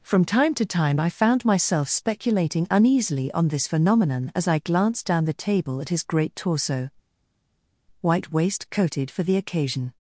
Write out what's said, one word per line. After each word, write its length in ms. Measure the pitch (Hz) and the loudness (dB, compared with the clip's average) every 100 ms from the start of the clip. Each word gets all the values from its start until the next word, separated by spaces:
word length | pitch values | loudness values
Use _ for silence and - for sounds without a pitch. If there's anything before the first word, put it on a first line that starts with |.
From 240 | - 190 | 2 2
time 320 | 175 220 311 302 | 2 2 2 0
to 100 | 220 | -2
time 320 | 175 151 143 | 0 2 2
I 120 | 165 | 0
found 340 | - 220 247 | 2 2 4
myself 440 | 233 190 - 165 143 | 2 0 2 0 0
speculating 760 | - - 214 247 208 165 165 175 | -2 -4 -4 0 0 0 -2 0
uneasily 600 | 202 233 269 208 139 131 | 4 4 4 0 -2 -2
on 180 | - 165 | 0 0
this 180 | 147 - | -2 -2
phenomenon 640 | 160 170 226 170 127 131 | 0 2 4 2 -2 -4
as 140 | - 175 | -4 -2
I 120 | 156 | -2
glanced 460 | - 170 214 233 - | 0 0 0 -2 -2
down 200 | 160 160 | 0 0
the 80 | |
table 480 | 151 - 202 143 131 | -4 -2 -2 -2 -6
at 80 | 143 | -4
his 140 | 165 | -6
great 300 | - 160 156 | -2 -2 -2
torso, 540 | - 185 156 - 131 131 _ _ _ _ _ _ _ _ _ _ _ | -4 -4 -2 -2 -4 -6 _ _ _ _ _ _ _ _ _ _ _
white 300 | 175 170 - | 0 0 0
waist 400 | 156 175 - - | 0 0 -2 -6
coated 400 | - 180 - 135 | -2 0 0 -6
for 120 | - | -4
the 140 | 175 190 | 0 -2
occasion. 580 | 196 170 135 131 127 _ _ | -2 -4 -2 -4 -6 _ _